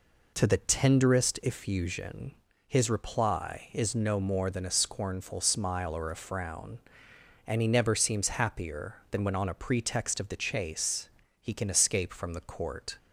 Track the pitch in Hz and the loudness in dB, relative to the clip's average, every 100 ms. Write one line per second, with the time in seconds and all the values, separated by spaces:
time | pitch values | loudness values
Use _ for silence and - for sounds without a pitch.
0 | _ _ _ - 110 95 - - 131 135 | _ _ _ 2 4 4 2 4 6 8
1 | 127 123 - - 127 - - 95 87 - | 8 6 4 0 -4 -4 -2 0 0 -4
2 | - 101 - - _ _ _ 135 117 107 | -8 -10 -12 -14 _ _ _ 2 2 0
3 | - - 107 82 82 82 - - 113 117 | -2 0 2 2 -4 -10 -8 -2 0 0
4 | 107 104 98 95 95 92 92 - - - | 2 2 2 2 0 -2 -2 0 0 -2
5 | 98 92 - 95 - - 92 90 90 80 | -4 -4 -6 -2 0 0 0 -2 -2 -4
6 | 80 82 - 95 85 80 98 113 - - | -6 -8 -6 -6 -6 -8 -12 -14 -18 -20
7 | - - - - - 113 113 120 113 107 | -20 -20 -20 -20 -2 0 4 4 4 2
8 | - 107 95 - 120 - 85 73 92 - | 2 0 -2 0 -2 -2 -8 -6 -10 -12
9 | _ 101 98 95 95 92 - 123 - 120 | _ -2 0 0 -2 -4 -2 0 0 -2
10 | - - 101 87 - 113 85 78 - - | -2 -4 -4 -4 -4 -4 -4 -4 -2 -2
11 | - _ _ _ - 107 104 90 - 101 | -6 _ _ _ -8 -4 2 4 4 2
12 | 90 - 87 82 - - 82 - - - | -2 -6 -8 -8 -10 -6 -6 -6 -10 -14
13 | _ | _